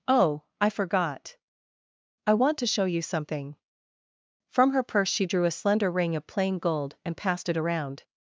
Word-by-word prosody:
"Oh! 160 - +4 0.2
I 205 0 +4
forgot! 190 - -2 0.9
I 215 - +5
want 265 +8 +3
to 245 - -1
show 205 -3 +2
you 170 -2 -1
something." 150 -4 -5 0.9
From 260 +1 +5
her 265 -1 +2
purse 200 -5 +1
she 195 -3 +1
drew 175 0 +1
a 170 - +3
slender 205 +3 +1
ring 175 -2 0
of 155 -1 -6
plain 190 -2 -1
gold 150 -5 -2
and 170 -1 -5
passed 180 -2 -2
it 170 - 0
around. 160 -4 -3
180 Hz, 175 wpm, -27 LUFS, 160-210 Hz, 0.9 s, I